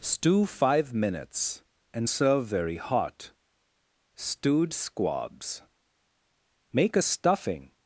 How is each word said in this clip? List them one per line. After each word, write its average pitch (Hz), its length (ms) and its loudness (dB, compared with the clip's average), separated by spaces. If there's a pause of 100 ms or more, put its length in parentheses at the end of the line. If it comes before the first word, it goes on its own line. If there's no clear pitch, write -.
Stew 196 440 2
five 139 480 2
minutes 98 680 -4 (300)
and 113 180 -2
serve 139 380 2
very 85 300 -2
hot. - 560 -4 (840)
Stewed 156 580 0
Squabs - 880 -6 (1080)
Make 156 220 2
a 92 80 4
stuffing 82 680 0 (140)